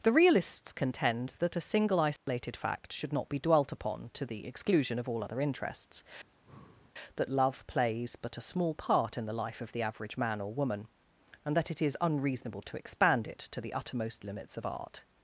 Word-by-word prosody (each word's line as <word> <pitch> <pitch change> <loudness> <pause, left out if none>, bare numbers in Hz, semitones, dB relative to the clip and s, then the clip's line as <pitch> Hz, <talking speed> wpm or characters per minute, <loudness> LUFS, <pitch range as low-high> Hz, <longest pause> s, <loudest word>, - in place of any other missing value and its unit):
The 225 - +7
realists 325 - +6
contend 125 -1 0
that 175 +1 +1
a 175 - 0
single 215 +1 +3
isolated 145 -5 -1
fact - - -4
should - - -5
not - - -1
be 140 - -1
dwelt 145 -1 +5
upon - - -5
to 140 - -3
the 110 -3 -8
exclusion 130 - +2
of 120 - -4
all 115 -3 -2
other 110 +5 -5
interests, 140 -2 -3 1.1
that - - -1
love 130 0 +2
plays 120 -1 0
but 120 0 -7
a 120 - +2
small 170 -3 +1
part 115 -5 +2
in 120 - -3
the 110 - -4
life 115 +1 -4
of 115 - -8
the 120 - -3
average 110 -1 -5
man 110 -3 0
or 100 +2 -5
woman, 110 -6 -2 0.6
and 150 +1 0
that 170 0 +2
it 160 - -5
is 145 -3 +2
unreasonable 135 - 0
to - - -8
expand - - +3
it - - -11
to - - -5
the - - -8
uttermost 115 -3 -4
limits 100 0 -9
of - - -7
art. - - -7
125 Hz, 195 wpm, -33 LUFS, 115-150 Hz, 1.1 s, The